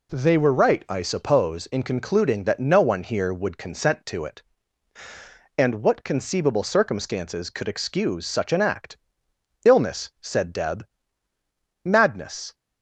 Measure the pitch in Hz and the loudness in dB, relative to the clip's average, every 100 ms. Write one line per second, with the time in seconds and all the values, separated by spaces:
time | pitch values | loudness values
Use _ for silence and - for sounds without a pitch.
0 | _ 139 147 165 147 131 233 151 - 95 | _ 0 4 4 4 4 4 2 -2 -6
1 | 90 98 - 143 87 82 - 131 - 127 | -4 -6 2 2 2 -4 -6 -6 -2 -4
2 | - 202 185 104 98 - 131 185 147 95 | 0 2 2 0 0 -2 4 4 4 0
3 | 90 110 92 92 95 85 92 85 147 - | -2 -2 -2 -2 -6 -6 -12 -2 -2 -2
4 | - 92 76 - _ _ _ _ _ - | -6 -8 -8 -12 _ _ _ _ _ -20
5 | - - - - _ - 127 110 151 254 | -20 -20 -20 -20 _ 0 0 2 0 0
6 | - 139 - 185 147 107 - 185 220 104 | -4 -4 -2 0 0 0 0 0 0 -4
7 | - 98 87 87 87 - 104 - - 175 | -4 -6 -6 -8 -8 -8 -8 -6 -6 -2
8 | 202 85 - - - 170 208 - - - | -2 -4 -4 -4 -2 0 0 -4 -12 -20
9 | _ _ _ _ _ _ 220 254 104 - | _ _ _ _ _ _ 6 6 4 -6
10 | - _ - 107 87 87 80 92 113 _ | -14 _ -4 -4 -2 -4 -4 -6 -12 _
11 | _ _ _ _ _ _ _ _ 180 214 | _ _ _ _ _ _ _ _ 2 4
12 | 202 101 78 - - _ _ _ | 4 0 -12 -14 -16 _ _ _